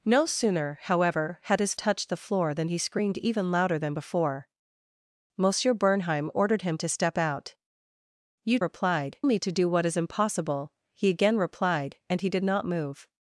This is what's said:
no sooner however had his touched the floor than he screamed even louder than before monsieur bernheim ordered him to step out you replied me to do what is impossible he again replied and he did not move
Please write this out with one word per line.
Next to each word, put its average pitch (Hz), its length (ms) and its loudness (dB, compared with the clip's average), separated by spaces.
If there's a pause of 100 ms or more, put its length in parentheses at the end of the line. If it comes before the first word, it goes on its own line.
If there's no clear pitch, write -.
no 254 220 4
sooner 165 580 -2
however 175 600 0
had 196 160 2
his 202 180 0
touched - 320 -2
the 208 60 -2
floor 170 380 -2
than 160 140 -2
he 175 100 -2
screamed 202 400 -2
even 214 320 -2
louder 175 280 2
than 151 160 -2
before 147 560 -2 (880)
monsieur 196 360 2
bernheim 180 640 0
ordered 202 280 0
him 165 160 -2
to 170 100 -4
step - 280 -2
out 156 380 -4 (880)
you 233 160 0
replied 165 640 -2
me 247 160 4
to 190 120 -4
do 175 160 2
what 170 180 2
is 165 100 0
impossible 165 760 -2 (220)
he 196 160 2
again 202 280 2
replied 170 580 -2 (120)
and 180 140 -2
he 196 80 -2
did 185 140 0
not 196 220 0
move 156 420 -4 (180)